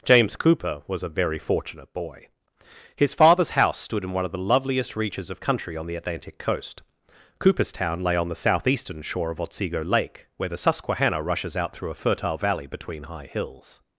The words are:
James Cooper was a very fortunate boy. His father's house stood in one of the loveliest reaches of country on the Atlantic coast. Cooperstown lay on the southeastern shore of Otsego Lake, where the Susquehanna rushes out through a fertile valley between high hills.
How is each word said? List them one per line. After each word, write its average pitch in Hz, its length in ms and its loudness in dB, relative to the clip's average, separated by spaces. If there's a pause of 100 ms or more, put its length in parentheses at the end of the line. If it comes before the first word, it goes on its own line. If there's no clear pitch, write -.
James 120 320 6
Cooper 85 520 2
was 90 160 -4
a 87 60 -4
very 80 280 0
fortunate - 560 -4
boy. 80 340 -8 (680)
His - 180 4
father's 170 380 6
house 107 260 2
stood 104 260 -2
in 92 100 -6
one 92 120 2
of 90 60 -4
the 95 60 -6
loveliest 127 580 0
reaches 101 340 -4
of 92 120 -10
country 110 360 -2
on 80 120 -6
the 85 80 -4
Atlantic 82 420 -6
coast. - 440 -4 (560)
Cooperstown 90 640 2
lay 87 140 2
on 87 140 0
the 85 60 -4
southeastern 95 680 0
shore 82 280 -2
of 85 120 -6
Otsego 85 420 -2
Lake, 92 440 -2 (100)
where 92 120 -4
the 87 80 -4
Susquehanna 104 640 0
rushes 85 340 -2
out 85 200 -2
through 87 140 -6
a 80 100 -10
fertile 92 380 0
valley 92 280 -2
between 76 380 -10
high 73 240 -12
hills. - 540 -8 (160)